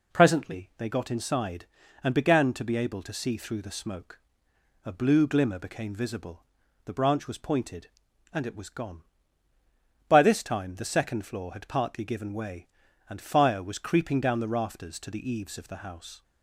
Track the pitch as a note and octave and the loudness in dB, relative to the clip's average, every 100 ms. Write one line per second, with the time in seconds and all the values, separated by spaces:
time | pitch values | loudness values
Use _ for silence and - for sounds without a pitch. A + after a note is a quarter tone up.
0 | _ - E3+ D#3 B2 F2+ F#2 _ A2+ C3 | _ 8 8 8 -2 -12 -12 _ -2 -2
1 | - A#2+ - C3+ G2+ F2 - _ - - | -2 -6 -2 -2 -2 -8 -14 _ -20 -4
2 | C#3 C3+ C#3 E3 C3+ A#2+ A2+ A#2 A#2+ G2+ | 0 2 6 6 4 0 -2 -2 -2 -6
3 | F2 - C3 A2+ - A2 G2+ - A2+ F2+ | -8 -6 -4 -6 -6 -8 -6 -10 -8 -10
4 | - - _ _ _ _ _ _ - F#2 | -12 -20 _ _ _ _ _ _ -14 -2
5 | B2+ D3+ D3 C#3+ B2+ F#2 - - A2 G2+ | 4 4 6 4 2 -2 -10 -8 -8 -4
6 | A#2+ A2+ E2+ E2+ _ _ _ _ - G#2+ | -6 -6 -10 -16 _ _ _ _ -10 0
7 | C3+ C#3+ - - - C#3+ - F2 - _ | 2 2 -4 -12 -2 -2 -2 -12 -16 _
8 | _ _ _ E3 A#2 G#2+ F#2+ - A2 E2 | _ _ _ -8 -6 -10 -14 -10 -10 -12
9 | _ _ _ _ _ _ _ _ _ _ | _ _ _ _ _ _ _ _ _ _
10 | _ D#3 E3 G#3+ - A2 F#2 F2+ A2 E3 | _ 8 8 2 -2 -4 -4 -8 -2 0
11 | C#3 A2+ G2 G#2 F2+ G2+ - C#3 A#2 - | 0 -6 -6 -8 -8 -10 -4 -2 -2 -4
12 | G#2 A2+ G#2 G#2 G#2+ F2 - _ _ _ | -6 -6 -6 -6 -8 -10 -16 _ _ _
13 | _ G2+ - D3+ C#3 G2 F#2 - - E3+ | _ -14 0 4 4 2 -6 -8 0 0
14 | E3 C#3 B2+ A#2 A2 A#2 G#2+ - E2+ - | 2 0 2 0 0 -2 -4 -8 -14 -12
15 | - G#2+ B2+ A#2 G2 - - F#2 G2+ E2+ | -10 -8 -6 -6 -6 -12 -12 -12 -12 -14
16 | - - _ _ | -16 -20 _ _